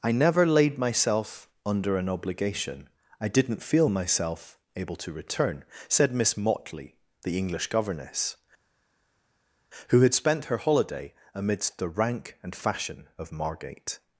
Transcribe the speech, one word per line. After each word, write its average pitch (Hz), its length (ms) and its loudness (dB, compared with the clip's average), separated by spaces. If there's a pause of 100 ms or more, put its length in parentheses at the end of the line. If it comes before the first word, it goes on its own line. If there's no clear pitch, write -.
'I 117 100 0
never 165 340 4
laid 151 300 4
myself 113 680 0 (180)
under 101 320 0
an 92 120 0
obligation 90 800 -4 (300)
I 107 80 -2
didn't 120 340 2
feel 156 280 4
myself 90 720 -2 (180)
able 90 200 -6
to - 160 -10
return,' 80 540 -4 (240)
said 135 240 4
Miss 117 240 0
Motley, 101 580 -4 (280)
the 90 140 -2
English 90 300 -2
governess, 95 680 -4 (1500)
who 123 120 8
had 123 120 6
spent 156 320 0
her 117 120 -2
holiday 90 560 0 (200)
amidst 101 440 -2
the 92 100 -4
rank 107 560 -2
and 92 100 -10
fashion - 540 -6 (100)
of 80 140 -10
Margate. 78 680 -8 (200)